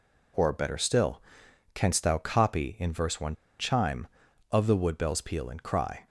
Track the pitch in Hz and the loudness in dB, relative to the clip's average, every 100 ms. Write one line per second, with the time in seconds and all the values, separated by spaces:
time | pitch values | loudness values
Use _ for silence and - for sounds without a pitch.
0 | _ _ _ - 80 69 69 69 - 123 | _ _ _ 2 2 2 -4 -2 0 2
1 | 80 62 - - - _ _ - 98 - | 2 -4 -20 -20 -20 _ _ 0 0 2
2 | 85 80 - 117 107 80 65 - 87 80 | 0 0 0 2 2 2 -4 -4 -4 -2
3 | 82 - 76 78 _ - - 127 92 64 | -4 -4 -6 -8 _ -10 -2 0 0 -4
4 | - _ _ _ _ 110 107 101 87 80 | -10 _ _ _ _ 0 4 2 2 0
5 | 80 78 - 82 62 73 - 92 60 - | -2 -2 -4 -6 -6 -10 -2 -2 -2 -6
6 | - | -14